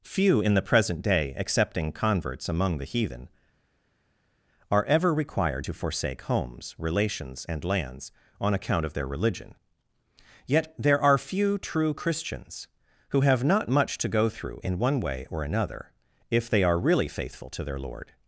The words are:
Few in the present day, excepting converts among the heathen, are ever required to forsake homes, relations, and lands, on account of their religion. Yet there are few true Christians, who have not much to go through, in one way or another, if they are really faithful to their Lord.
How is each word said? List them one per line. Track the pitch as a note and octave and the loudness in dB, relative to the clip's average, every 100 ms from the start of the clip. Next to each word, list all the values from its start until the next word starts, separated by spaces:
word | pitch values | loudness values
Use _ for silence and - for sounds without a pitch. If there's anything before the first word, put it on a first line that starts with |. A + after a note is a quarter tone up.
Few | - - G3 B2+ | -6 2 4 6
in | G2+ | 4
the | G2+ | 2
present | - A#2+ G#2 E2 | 4 2 2 -2
day, | G#2+ F2+ C#2 C2+ | 2 2 2 -4
excepting | F#2+ - F#2 - D#2 | -2 0 0 0 -4
converts | - A2 G2 C#2+ C2 - | 0 0 0 -2 -6 -4
among | E2 F#2 D#2 | 0 0 -2
the | |
heathen, | C#2 A#2+ G#2+ A#1+ - _ _ _ _ _ _ _ _ _ _ _ _ _ _ | -4 -2 -4 -6 -14 _ _ _ _ _ _ _ _ _ _ _ _ _ _
are | G#2 - | 2 4
ever | D#3 F3 | 2 4
required | D#3 D3+ - E2 C2 | 0 -2 0 0 0
to | - | -4
forsake | E2 D#2+ - D2 C2 | -4 -4 -2 -4 -6
homes, | - A#2+ B1+ A#1+ - - | -2 -2 -2 -8 -16 -6
relations, | D#2+ F2 G#2 - C2+ C2 - | -2 0 0 -2 -10 -10 -6
and | D#2+ | -4
lands, | E2+ G2 C2 C2 - _ _ _ | 0 -2 -2 -10 -16 _ _ _
on | G2+ | 0
account | G2 - F#2 D#2 | 0 0 0 0
of | |
their | D2 C2+ | -2 -4
religion. | C#2+ A2 - G1+ - _ _ _ _ _ _ _ - - | 0 0 -2 -12 -18 _ _ _ _ _ _ _ -20 0
Yet | D3 D#3+ - | 0 0 -2
there | B2+ C#3+ | 2 4
are | C#3+ C#3 | 4 4
few | - F#3 G3+ G3+ | 0 -2 0 0
true | - D#3+ D#3 | -2 0 0
Christians, | D3+ F3 D#3 - B1 - - - _ _ _ _ | 0 -4 -4 -6 -10 -10 -16 -16 _ _ _ _
who | C#3 | 2
have | C#3 B2+ | 4 4
not | C3+ G3+ - | 4 2 2
much | D#3+ - - | 0 0 -2
to | A2 | 0
go | G#2+ A2 | 2 0
through, | - B1+ A#1 | -2 -10 -4
in | - F#2 | -2 0
one | B2 C#3+ | 2 0
way | E2 C2 C2+ | -2 -4 -6
or | D#2 | -4
another, | D2 G#2 G2 G#1+ - _ _ _ _ | -2 -2 -2 -6 -14 _ _ _ _
if | A#2 - | -2 2
they | G#2+ | 2
are | F2+ E2+ | 4 4
really | B2 E3+ D#2 | 4 2 0
faithful | - C2 - C2 | -4 -8 -8 -12
to | - | -8
their | D2 C#2 | -6 -4
Lord. | C2+ A#1 - _ | -6 -10 -14 _